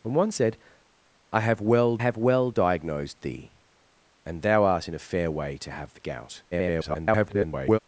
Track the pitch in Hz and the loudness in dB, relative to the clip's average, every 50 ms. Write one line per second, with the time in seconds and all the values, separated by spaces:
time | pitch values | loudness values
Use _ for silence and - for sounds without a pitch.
0 | - 113 131 160 196 220 202 - 123 113 110 - _ - - _ _ _ _ _ | -4 0 0 2 2 0 0 0 0 0 0 -4 _ -20 -20 _ _ _ _ _
1 | _ _ _ _ _ _ - 110 110 113 113 110 104 107 117 120 120 120 117 110 | _ _ _ _ _ _ -2 0 2 2 0 2 4 4 4 4 4 2 0 0
2 | 120 123 110 110 113 127 127 131 127 127 113 117 92 90 90 85 80 82 78 73 | -2 -2 0 2 2 2 4 4 2 0 2 2 2 2 2 0 -2 -4 -4 -4
3 | 73 69 - _ - 73 - - - - _ _ _ _ _ _ _ _ _ _ | -6 -8 -10 _ -8 -8 -8 -8 -14 -18 _ _ _ _ _ _ _ _ _ _
4 | _ _ _ _ _ 76 85 82 - 107 107 107 104 95 92 82 - - 82 76 | _ _ _ _ _ -12 -10 -4 0 2 4 4 4 4 2 0 -2 -6 -10 -12
5 | - - - 90 85 82 76 76 71 71 69 67 - 73 69 73 73 - _ - | -8 -4 -2 -2 0 0 -2 -4 -6 -6 -8 -10 -12 -12 -12 -12 -12 -14 _ -12
6 | - 76 69 58 60 - - - _ _ 87 87 90 90 85 80 80 - 78 85 | -10 -10 -10 -10 -12 -16 -18 -20 _ _ -4 -2 0 0 0 -2 -2 -4 -6 -2
7 | 80 110 110 107 104 - - 101 95 80 76 69 67 104 110 110 _ | 0 2 2 2 2 2 0 -2 0 0 -2 -4 2 2 2 4 _